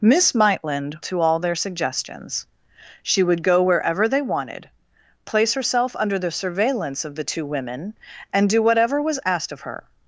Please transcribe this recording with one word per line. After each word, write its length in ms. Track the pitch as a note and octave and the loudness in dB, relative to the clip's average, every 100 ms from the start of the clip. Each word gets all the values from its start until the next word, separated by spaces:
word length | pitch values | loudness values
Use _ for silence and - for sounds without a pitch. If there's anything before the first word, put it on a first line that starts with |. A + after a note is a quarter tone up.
Miss 300 | G#3 D#4+ - | 6 6 4
Maitland 640 | A3+ G#3 F#3+ D3+ C#3+ C#3+ D#3+ | 4 2 2 -2 -4 -4 -8
to 180 | - F3+ | -6 0
all 200 | D#3+ E3 | 2 2
their 160 | F3 | 0
suggestions. 880 | F3 G3+ E3+ C#3 C#3 - - - - - _ _ _ - - | -2 -4 -2 -2 -2 -8 -12 -8 -10 -10 _ _ _ -20 -14
She 220 | - - | -2 2
would 200 | F3+ E3+ | 2 2
go 200 | F3 F3+ | 4 4
wherever 440 | F#3 F3 E3+ E3 A3 | 4 2 0 0 0
they 140 | C4+ | 0
wanted, 480 | C4 D#3+ B2 - - _ _ _ _ _ | 0 -4 -4 -10 -16 _ _ _ _ _
place 300 | - G#3+ A3 | -2 0 2
herself 400 | C4+ - B3 B3 | 0 0 0 0
under 240 | - G#3+ G3 | -2 -2 0
the 120 | F3 | -2
surveillance 720 | - F#3+ F3 A3+ B3+ D3+ C#3 | -4 -4 0 0 0 -4 -6
of 100 | D#3 | -8
the 80 | C#3+ | -6
two 200 | D3 - | -6 -6
women, 520 | D3 D3 B2 B2+ F#3+ - - - - | -4 -4 -4 -6 -8 -12 -20 -20 -4
and 160 | G3+ G3+ | 2 4
do 140 | A3+ | 4
whatever 400 | A3 A3+ A#3 C#4+ | 4 4 2 2
was 180 | D4+ D4 | 0 -2
asked 260 | F#3 F3 - | -2 -2 -4
of 100 | C#3 | -10
her. 220 | C3 A#2 _ _ | -10 -10 _ _